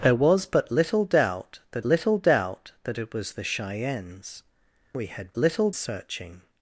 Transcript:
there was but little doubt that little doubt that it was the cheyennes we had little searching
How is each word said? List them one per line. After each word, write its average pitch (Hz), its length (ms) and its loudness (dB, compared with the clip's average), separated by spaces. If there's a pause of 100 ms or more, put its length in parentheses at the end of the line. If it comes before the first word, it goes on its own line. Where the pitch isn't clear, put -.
there 123 140 6
was 165 320 4
but - 240 0
little 170 340 0
doubt 104 540 0 (140)
that 113 120 -8
little 170 340 2
doubt 107 540 2 (140)
that 120 120 -6
it 113 160 -8
was 107 200 -8
the 101 120 -10
cheyennes 101 960 -8 (520)
we 117 140 -6
had - 300 -14
little 165 360 2
searching 90 680 -10 (200)